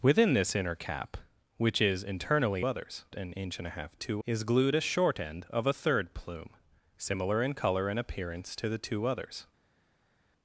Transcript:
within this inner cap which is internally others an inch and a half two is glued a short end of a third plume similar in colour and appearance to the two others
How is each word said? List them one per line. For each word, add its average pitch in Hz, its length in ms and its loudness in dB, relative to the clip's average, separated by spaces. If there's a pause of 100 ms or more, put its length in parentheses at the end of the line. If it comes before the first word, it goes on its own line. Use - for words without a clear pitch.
within 160 300 6
this 98 220 4
inner 90 180 0
cap - 420 -6 (420)
which 113 220 2
is 98 240 4
internally 101 640 0
others - 500 -6
an 95 200 -6
inch 92 240 -6
and 90 80 -8
a 85 100 -8
half 76 200 -10
two 107 280 -4
is 110 200 -2
glued 131 320 4
a 160 40 2
short - 380 0
end 80 320 -6
of 117 160 0
a 139 60 2
third 120 420 0
plume 82 360 -10 (460)
similar 98 460 0
in 139 120 -2
colour 95 340 2
and 104 100 0
appearance 87 560 -6
to - 140 -4
the 110 100 -2
two 107 280 -4
others - 400 -6 (960)